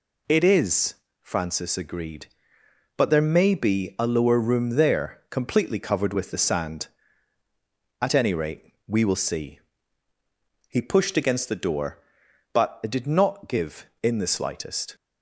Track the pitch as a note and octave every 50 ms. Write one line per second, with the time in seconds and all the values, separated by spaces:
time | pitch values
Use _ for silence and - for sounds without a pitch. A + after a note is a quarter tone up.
0 | _ _ _ _ _ - D#3 D#3+ E3 F#3 G3+ F3 A#2 F2+ - - - - - _
1 | _ _ _ _ _ - - G2+ F2+ F2 - - F2 - - F#2+ E2+ - F2 F2
2 | E2 D#2+ D#2 D2 - _ _ _ _ _ _ _ _ _ _ _ _ _ _ -
3 | C#3 C#3 D3+ D3+ D3+ D#3 D#3+ F3 F#3+ G3+ G3 - - G#2 G2 G2 F#2 F#2 - -
4 | A#2 A#2+ A#2+ A#2+ A#2+ A#2+ A#2+ A#2+ A2+ A#2 B2 A#2+ A#2+ A#2+ A#2 C3+ D#3+ D3 G#2 D#2
5 | C#2+ - - _ _ _ - C3 B2 - - A3 F3+ - A2 G2+ - - G#2 F#2
6 | G2+ F#2+ G2 G2 F2 - - - - - G#2+ F2 E2 D#2 D#2+ D#2 - - _ _
7 | _ _ _ _ _ _ _ _ _ _ _ _ _ _ _ _ _ _ _ _
8 | C3 C3 - C#3 A#2+ G#2+ F2+ D#2+ D#2 D#2 D2+ - _ _ _ _ _ - G2+ A2
9 | A2+ G2+ F#2 - - - F2 D#2+ D2+ C#2 D2+ _ _ _ _ _ _ _ _ _
10 | _ _ _ _ _ _ _ _ _ _ _ _ _ _ - B2+ A#2 - - F#3+
11 | F#3 - - D#3 C3+ C3+ B2 B2+ - - A2 E2+ - F2+ D#2 D2 D2 C#2+ - _
12 | _ _ _ _ _ _ _ _ _ _ _ A#2 A2 - - - - A2 A2 B2+
13 | A#2 C#3 D3+ F3 G3+ F#3 - - - - - F2+ E2 D2+ - - - _ _ _
14 | - A#2+ A#2 G#2+ F#2+ - - - - C#2 C#2+ - - - - - - - - _
15 | _ _ _ _